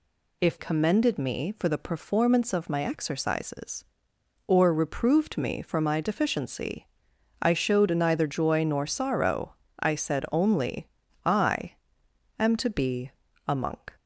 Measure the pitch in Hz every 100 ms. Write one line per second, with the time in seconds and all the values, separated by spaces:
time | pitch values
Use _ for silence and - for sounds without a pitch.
0 | _ _ _ _ 175 - - 156 160 202
1 | 240 196 131 110 160 220 175 156 - 165
2 | - 208 240 247 240 180 - 143 156 311
3 | - 131 - - - - - - - _
4 | _ _ _ _ - 185 180 160 156 -
5 | 233 302 302 - 131 - - 160 156 156
6 | 156 - 302 - 135 - - - _ _
7 | _ _ _ _ 165 165 - 208 202 170
8 | 170 160 156 - 160 160 156 143 147 -
9 | 269 202 92 76 - _ _ - - 151
10 | - 143 - 160 202 185 120 - - _
11 | _ _ - 202 139 - 170 _ _ _
12 | _ _ _ - 226 226 240 202 131 123
13 | 127 _ _ _ - 139 120 - - _